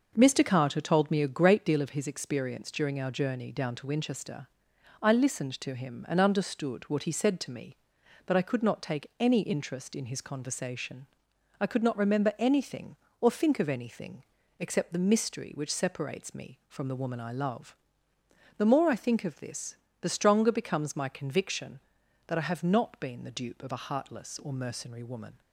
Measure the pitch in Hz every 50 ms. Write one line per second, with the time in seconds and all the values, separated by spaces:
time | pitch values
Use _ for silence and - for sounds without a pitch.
0 | _ _ _ 220 247 269 - - 294 - 196 170 143 139 - 156 - - 170 156
1 | 151 151 160 151 147 135 127 - 165 180 202 214 _ - 156 147 143 127 - 147
2 | 131 147 139 - - _ 147 139 131 127 120 117 107 - - - 151 143 139 139
3 | 131 131 123 - 143 135 131 123 120 123 120 143 135 120 120 - - 135 147 156
4 | 156 - - - - - 131 - 139 _ _ _ _ _ _ _ _ - - _
5 | - 214 226 240 269 269 - - 147 131 127 - - 139 131 123 131 131 117 120
6 | - - 165 180 190 202 196 202 180 - - - 156 139 117 - - - 147 139
7 | - 170 151 - - 208 190 170 - - 123 117 113 - - _ _ _ _ _
8 | _ _ - - _ - 180 185 180 - - 226 233 208 175 - - - 160 147
9 | - - _ _ 233 247 254 220 180 - 147 147 139 - 135 127 - - - 147
10 | 139 110 135 131 - - 143 131 123 131 127 - 135 123 127 120 - - 139 127
11 | 139 _ _ _ _ _ _ _ _ _ _ _ 208 - - 240 214 233 - 202
12 | 202 202 208 214 202 214 - - 226 254 277 285 - - - - - - - _
13 | _ _ _ _ - 240 - - - 311 277 - 175 147 135 123 120 120 - -
14 | - - - 127 - _ _ _ _ _ _ _ 175 - - 202 - - - 175
15 | 180 196 226 220 - - - - - - - - 151 - - - - 180 - -
16 | 156 131 - - - - - - - - 131 _ _ _ - - 139 131 131 127
17 | 131 127 123 120 117 117 120 131 143 135 117 123 147 - - _ _ _ _ _
18 | _ _ _ _ _ _ _ _ _ - _ - 214 214 254 302 339 330 254 -
19 | - 247 233 208 - 170 143 - - - 160 - - - - _ _ _ _ _
20 | - - - - - 208 208 214 226 233 214 165 - - - 151 151 143 - -
21 | 139 131 - - 143 135 131 185 196 - - - 135 120 - 135 _ _ _ _
22 | _ _ _ _ _ - 165 160 147 151 180 156 - 175 190 233 240 - - _
23 | 143 135 120 123 127 123 117 - 127 117 - _ - 131 135 117 - - 143 135
24 | - - 120 104 - - - - - 151 135 131 127 123 113 - - 127 120 117
25 | 120 117 127 113 107 104 113 _ _ _